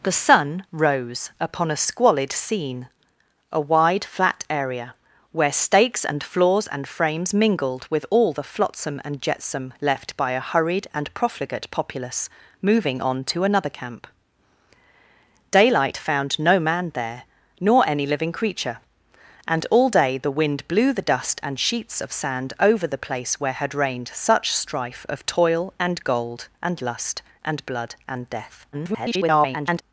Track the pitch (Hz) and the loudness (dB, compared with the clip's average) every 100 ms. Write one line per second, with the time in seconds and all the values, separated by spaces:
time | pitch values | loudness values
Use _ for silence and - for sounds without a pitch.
0 | 294 - - 233 143 175 - 160 151 139 | 0 0 6 6 6 -6 -8 2 2 2
1 | 120 123 - _ 165 - 165 147 - - | -4 -10 -12 _ -8 -2 -2 -2 -4 4
2 | 240 147 139 - - 214 143 123 127 _ | 4 4 0 -6 -4 -4 -4 -8 -10 _
3 | _ _ _ _ _ 160 143 160 165 196 | _ _ _ _ _ -4 2 4 4 2
4 | - - 185 - - 151 135 123 120 - | -4 0 0 0 -6 -4 -4 -6 -10 -18
5 | _ _ _ 160 147 - - 196 240 - | _ _ _ 0 2 2 4 6 6 2
6 | - 147 - 185 180 196 - 143 139 - | -2 -4 -4 2 4 4 0 -8 -10 -2
7 | 160 156 175 202 220 185 135 127 - 156 | -2 -2 0 2 4 2 -2 -6 -4 -4
8 | - 233 214 147 - - 202 - 156 143 | 2 4 4 0 -8 -2 -2 0 -8 -6
9 | 147 143 - 143 - 139 131 - 147 135 | -6 -4 -4 -4 -4 -6 -8 -4 -2 -2
10 | - - 131 127 - 170 160 185 - 151 | -4 -4 -2 -2 0 2 2 -2 -2 -6
11 | 147 - 240 - 139 120 - - - 135 | -6 -2 -4 -2 -6 -6 -4 -6 -4 -6
12 | 123 - - - - _ 190 226 160 127 | -8 -8 -10 -14 -20 _ 2 2 2 -2
13 | 131 131 131 170 196 202 147 - 123 110 | -2 -2 -2 0 2 2 0 -8 -12 -12
14 | - _ _ _ _ _ _ _ _ _ | -18 _ _ _ _ _ _ _ _ _
15 | _ _ _ _ _ 190 233 190 135 - | _ _ _ _ _ 6 6 4 0 -4
16 | - 143 139 - 156 185 156 170 180 139 | -2 -2 -2 0 4 4 2 -2 -4 -6
17 | 113 120 - _ _ _ 190 254 202 147 | -8 -10 -16 _ _ _ 4 4 4 0
18 | 139 147 165 170 220 - 127 117 _ _ | 0 -2 -2 -2 -4 -2 -6 -8 _ _
19 | _ _ - - - 160 - 233 262 202 | _ _ -20 -14 -2 -2 4 4 6 4
20 | 135 131 147 139 156 143 - 180 262 226 | 4 0 -2 0 0 0 0 2 2 0
21 | - 127 - - 143 135 - 233 220 - | 0 0 -2 -6 -6 -4 -2 -4 -6 -10
22 | 110 - 143 127 131 - 196 220 165 135 | -8 -6 -4 -4 -6 4 4 4 0 -4
23 | - 131 123 - 139 127 143 143 139 123 | -4 -6 -4 -2 -2 -2 -4 0 0 -2
24 | 123 - - 220 - - - 147 123 - | -8 -4 2 2 2 -4 -4 -4 -6 -8
25 | - 143 - - 170 165 190 - 180 175 | -10 -8 -4 2 4 2 -2 -4 -2 -2
26 | - 120 120 120 - _ 175 165 123 117 | 0 -2 -2 -10 -14 _ -6 -4 -6 -6
27 | - - _ _ - 151 - 123 117 - | -8 -8 _ _ -6 -6 -6 -8 -8 -12
28 | - 127 120 113 104 - _ 143 165 214 | -10 -10 -8 -10 -10 -20 _ -10 -6 -4
29 | 240 226 170 156 143 139 147 170 _ | -2 -2 2 4 2 0 -2 -4 _